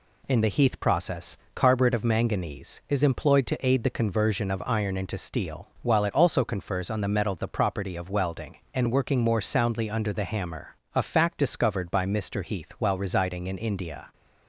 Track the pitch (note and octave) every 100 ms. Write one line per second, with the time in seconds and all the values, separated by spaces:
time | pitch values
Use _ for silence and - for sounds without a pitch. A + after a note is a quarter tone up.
0 | _ _ - B2 G#2+ - C3+ - B2 F2
1 | - E2+ - - _ - C3 B2+ B2+ A#2
2 | A#2 A2 A#2 G2+ E2+ C#2 C2+ - _ C#3
3 | C#3 B2+ D3+ C#3 B2+ - C3 C3 A2 -
4 | A2 F#2 A2 G#2 G2 F#2+ - A2 G2+ F#2+
5 | F#2+ G2 - B2+ F2 D#2 - - A#2+ G#2+
6 | G#2 C3+ E3+ - A#2 G2+ - F#2 F2+ A2
7 | G2+ G#2 G2+ F#2 F#2+ - A2 - F#2+ E2+
8 | F2 G2+ F2+ E2 D#2 - _ C3 B2 B2+
9 | - C3 A#2 A2+ - C3 A#2+ A2+ A2 A2
10 | G#2+ G2+ G2 G#2+ F2 D#2 - - _ B2+
11 | - E3 E3+ - C#3 - A2+ G2 F2 G2
12 | F#2 G#2 - G#2+ F2 F#2+ - - G#2+ F#2+
13 | F#2+ G#2 F#2 F2 F2+ F#2+ A2 F#2+ E2+ D2
14 | - _ _ _